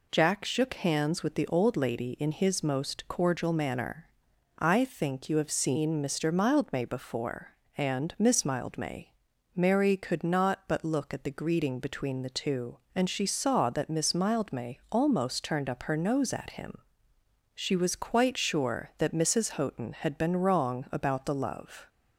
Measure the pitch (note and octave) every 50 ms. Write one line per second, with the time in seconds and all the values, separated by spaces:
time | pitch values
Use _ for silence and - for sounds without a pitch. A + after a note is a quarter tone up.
0 | _ _ - - D#3 E3 G3+ - - - - - - C4 - - - F3+ D#3 D3
1 | D3 D3 F3 - - D3+ - - D3+ - E3+ E3+ G3 A#3+ - D#3+ C3+ A#2+ A#2 -
2 | B2 B2 B2 - D3 D3+ D3 - F#3+ F#3+ F#3 - - D3+ C#3 C3+ C#3 - E3 -
3 | - _ - - F3 F3 E3+ - - E3 E3 D#3 D3+ C3+ B2 B2+ A2+ A#1 - D#3
4 | - _ _ _ _ _ _ _ _ _ _ - D#3 D#3+ F3+ A#3 C4 B3+ - -
5 | E3 C#3+ C3 B2+ - - D#3 D#3 D3+ D3+ - - - E3+ E3+ D#3+ D#3 D#3 E3 D3+
6 | C#3+ C#3 - - - D#3+ E3 F#3 G3 A#3+ D4 D4+ A3+ - - B2+ A#2+ - B2 B2+
7 | - - - A#2 A#2 - - - - - _ _ _ _ _ - C#3+ C3+ C3 B2+
8 | C#3+ F3 - - G3+ A#3+ A#3+ - - D3 C3+ A#2+ - - - - G#2 - - -
9 | - _ _ _ _ _ _ _ _ _ _ F3+ F3 F#3 G3 G3 G3 G3+ G3 F#3+
10 | - - F#3 D#3+ - E3+ F3 F#3 F#3 G3 F#3+ - _ - - - - D#3+ D#3+ D3
11 | C3+ _ - C3+ - C#3+ C#3 - D3+ E3 E3+ E3+ D#3 C3+ B2+ B2 B2 C#3 - -
12 | - C#3 C3 C3 B2+ B2+ _ - - D3 C#3 B2+ A#2+ A#2+ C3+ - _ _ _ F#3
13 | F#3 F3+ - - G3+ G3 - - - C#4 C4 G3+ C3+ - - D3+ C#3 - D#3+ D#3+
14 | D3 A2+ - E3+ F#3 G#3 A3+ A3+ G#3 - - B2+ A#2+ A#2+ C3 - _ _ - A#3
15 | C#4 D4+ B3 D#3 A#2+ B2 - - - - D#3+ D3 C#3 C3 B2 - - - D#3 D3+
16 | E3 G3+ B3 C#4 C4+ - - - - - - - - - - - _ _ _ _
17 | _ _ _ _ _ _ _ _ _ _ _ - - - G3 F3 F3+ F3+ - -
18 | - - - A3+ B3+ C4 B3 - - - - D#3 C3+ A#2+ A2+ - - - _ -
19 | D#3+ D3+ - D#3+ E3 - - A#3 G#3+ - - - C#3+ A#2+ - - A#2+ A2 - -
20 | - D#3+ C#3+ _ D#3+ E3+ F3+ F3+ F3+ G3 F#3+ E3 C3+ B2 B2 B2 C3+ - - D3+
21 | - C#3 C3+ B2+ - - C#3+ C#3 C3 F#2+ C2+ - - - - - - _ _ _
22 | _ _ _